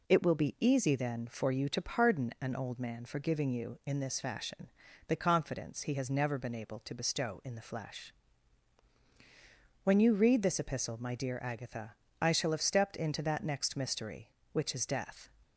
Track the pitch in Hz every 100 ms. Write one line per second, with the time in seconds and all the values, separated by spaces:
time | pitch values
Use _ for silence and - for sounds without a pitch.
0 | _ 185 180 151 147 - 240 269 165 131
1 | 123 117 117 - 135 131 143 - - -
2 | 240 170 117 - 135 131 127 123 123 117
3 | 120 143 151 156 139 123 110 123 - 143
4 | 135 - 131 107 - - - _ - -
5 | - 160 175 170 - 123 - - - 139
6 | 127 139 143 139 123 117 107 107 - 123
7 | - - 120 95 127 113 - 117 95 -
8 | - _ _ _ _ _ _ _ _ _
9 | _ _ - - - - _ _ - 202
10 | 226 202 170 175 190 - - 131 - 113
11 | 123 123 131 123 127 117 123 120 107 -
12 | _ _ 160 165 165 156 - 196 196 -
13 | 156 147 156 151 160 139 - 143 131 -
14 | 110 73 110 _ _ 151 151 127 - 131
15 | 95 - - _ _